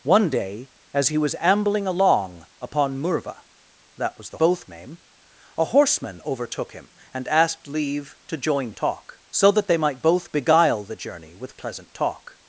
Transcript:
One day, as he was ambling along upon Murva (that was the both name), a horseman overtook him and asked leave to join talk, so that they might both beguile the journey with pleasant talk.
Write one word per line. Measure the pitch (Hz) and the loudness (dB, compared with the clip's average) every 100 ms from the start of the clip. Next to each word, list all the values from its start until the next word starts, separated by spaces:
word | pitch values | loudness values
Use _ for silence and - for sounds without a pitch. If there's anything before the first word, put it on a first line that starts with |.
One | 139 202 185 | 4 4 4
day, | 120 98 104 131 _ _ | 0 -4 -8 -12 _ _
as | 143 139 | -2 0
he | 151 | 0
was | 151 165 | -2 0
ambling | 170 202 202 208 | 0 2 2 0
along | 196 180 190 120 92 87 85 _ | -2 2 4 4 0 -12 -20 _
upon | 127 151 139 135 | -4 0 0 -2
Murva | 160 151 - - _ _ _ _ _ - | -2 -4 -6 -14 _ _ _ _ _ -6
(that | 120 - | -6 -6
was | 104 | -16
the | - | 0
both | 165 180 - | 2 2 -6
name), | 85 95 170 _ _ _ _ - - | -16 -16 -18 _ _ _ _ -12 -4
a | |
horseman | 160 262 285 - 117 90 | 2 4 4 0 -6 -8
overtook | 156 123 120 - 123 | -6 -6 -6 -6 -8
him | 95 69 _ - | -10 -18 _ -12
and | 131 123 | -10 0
asked | 156 165 - - | 2 2 0 -8
leave | 151 143 147 139 - - | -4 -4 -4 -8 -20 -12
to | 151 | -6
join | 156 139 123 98 | -2 0 -2 -4
talk, | 147 92 - - _ | -4 -4 -14 -20 _
so | - 196 | 4 4
that | 202 202 | 4 2
they | 170 | 2
might | 151 131 | 2 2
both | 160 180 - | 2 2 0
beguile | 151 131 160 165 113 | -2 4 6 6 2
the | 101 107 | -4 -10
journey | 113 87 80 90 | -8 -10 -14 -14
with | 127 - | -14 -10
pleasant | 117 98 90 | -10 -10 -16
talk. | - 135 - - - | -4 -4 -4 -18 -20